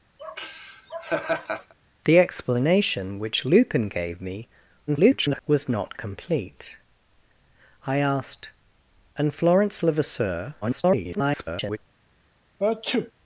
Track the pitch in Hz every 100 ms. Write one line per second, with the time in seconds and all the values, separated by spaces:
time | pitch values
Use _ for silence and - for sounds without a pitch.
0 | _ _ 622 - - - - - _ 330
1 | - 320 - 160 - 107 - _ _ _
2 | - 170 175 - - 123 143 190 202 -
3 | 95 101 110 - 131 190 254 - 104 90
4 | 87 87 92 98 117 _ _ _ - 147
5 | 208 269 - 139 - 147 - 113 - -
6 | 107 95 - 156 90 - - - _ _
7 | _ _ _ _ _ _ - _ - 139
8 | 143 139 - - - _ _ _ _ _
9 | _ - 147 - 170 180 208 - 165 151
10 | 139 - 104 85 110 - 104 - 180 131
11 | 87 92 143 143 - 87 101 107 _ _
12 | _ _ _ _ _ _ 202 220 - 247
13 | - _